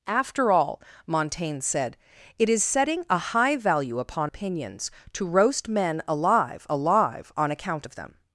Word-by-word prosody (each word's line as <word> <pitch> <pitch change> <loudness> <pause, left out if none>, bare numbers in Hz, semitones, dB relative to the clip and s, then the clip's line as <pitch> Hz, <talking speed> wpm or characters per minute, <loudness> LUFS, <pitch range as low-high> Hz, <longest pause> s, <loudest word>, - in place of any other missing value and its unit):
"After 260 -2 +1
all," 180 - +3 0.2
Montaigne 155 -1 -2
said, 130 - -1 0.4
"it 225 0 +4
is 225 -3 +4
setting 310 - +1
a 180 - +3
high 240 +9 +2
value 150 - 0
upon 150 +4 -4
opinions 150 - -6 0.2
to 200 - -4
roast 200 +8 +3
men 180 -7 -1
alive 175 +9 +1
alive 165 +9 +1
on 150 -1 +1
account 150 -4 -5
of 120 - -15
them." - - -14
175 Hz, 150 wpm, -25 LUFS, 150-225 Hz, 0.4 s, it